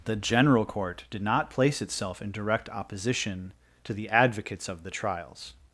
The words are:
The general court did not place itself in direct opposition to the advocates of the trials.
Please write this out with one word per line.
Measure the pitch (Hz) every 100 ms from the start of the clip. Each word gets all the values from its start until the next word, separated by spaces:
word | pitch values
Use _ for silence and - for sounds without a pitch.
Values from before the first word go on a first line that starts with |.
The | -
general | 110 - 117 143 120
court | 104 104 92 87 -
did | 104
not | 101 127 151
place | - 139 143
itself | 101 - 98 87
in | 104
direct | 107 104 107 -
opposition | 107 - 101 107 123 110 92 92 - _ _
to | -
the | 104 107
advocates | 110 127 107 - 98 -
of | 87
the | 87
trials. | - 107 87 76 - - - _